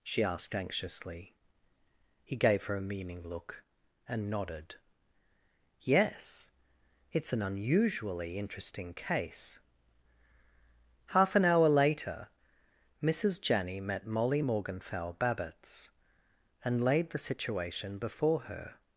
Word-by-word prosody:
she - - +1
asked - - -2
anxiously. 85 +3 -4 0.9
He - - -6
gave 100 -2 +4
her 100 - -2
a 100 - -4
meaning 95 -3 -7
look 85 0 -11 0.4
and 110 -4 -3
nodded; 85 -7 -6 1.0
"Yes. - - +2 0.6
It's - - -1
an 115 -4 +1
unusually 100 - 0
interesting 100 -3 -7
case." - - -3 1.5
Half 190 +1 +5
an 200 -3 +7
hour 165 -2 +8
later 150 +1 +3 0.7
Missus 165 +5 +3
Janney 95 - 0
met 95 +1 -5
Molly 120 +6 +1
Morgenthau 95 - -3
Babbitts 120 +5 -4 0.7
and 120 -1 +1
laid 155 +6 +3
the - - -3
situation 95 +3 -3
before 150 +8 +1
her. - - -11
105 Hz, 105 wpm, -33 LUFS, 95-145 Hz, 1.5 s, hour